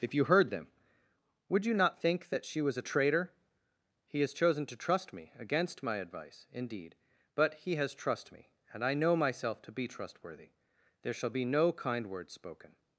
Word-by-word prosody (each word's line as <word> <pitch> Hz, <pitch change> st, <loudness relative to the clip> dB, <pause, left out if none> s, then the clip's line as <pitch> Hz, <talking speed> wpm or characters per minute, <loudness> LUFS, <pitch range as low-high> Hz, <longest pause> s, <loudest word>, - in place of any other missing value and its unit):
If 120 Hz, +3 st, -3 dB
you 140 Hz, -1 st, +5 dB
heard 185 Hz, +5 st, +7 dB
them, -, -, -6 dB, 0.8 s
would 195 Hz, +2 st, +2 dB
you 230 Hz, -1 st, +2 dB
not 185 Hz, -4 st, +4 dB
think 170 Hz, +1 st, +1 dB
that -, -, -2 dB
she 155 Hz, -, -4 dB
was 140 Hz, -4 st, +1 dB
a 125 Hz, -, -3 dB
traitor? 150 Hz, +7 st, +2 dB, 0.7 s
He 145 Hz, -, -3 dB
has 140 Hz, -, +1 dB
chosen 165 Hz, -3 st, +3 dB
to 125 Hz, -, -11 dB
trust 185 Hz, +7 st, 0 dB
me, 80 Hz, -, -14 dB
against 155 Hz, +10 st, -2 dB
my 110 Hz, -2 st, -1 dB
advice, 95 Hz, -3 st, -11 dB
indeed; 110 Hz, -9 st, -9 dB, 0.4 s
but 155 Hz, +1 st, +4 dB
he 155 Hz, +3 st, -4 dB
has 140 Hz, -3 st, -1 dB
trust -, -, -4 dB
me, -, -, -23 dB, 0.2 s
and 110 Hz, +3 st, -7 dB
I 130 Hz, +2 st, +3 dB
know 165 Hz, +4 st, +4 dB
myself 125 Hz, -7 st, -1 dB
to -, -, -15 dB
be 125 Hz, +1 st, -4 dB
trustworthy. -, -, -13 dB, 0.5 s
There -, -, -3 dB
shall -, -, -3 dB
be 130 Hz, -1 st, -2 dB
no 150 Hz, +7 st, +4 dB
kind 120 Hz, -7 st, -3 dB
word 95 Hz, -3 st, -9 dB
spoken." -, -, -15 dB
145 Hz, 195 wpm, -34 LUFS, 120-170 Hz, 0.8 s, heard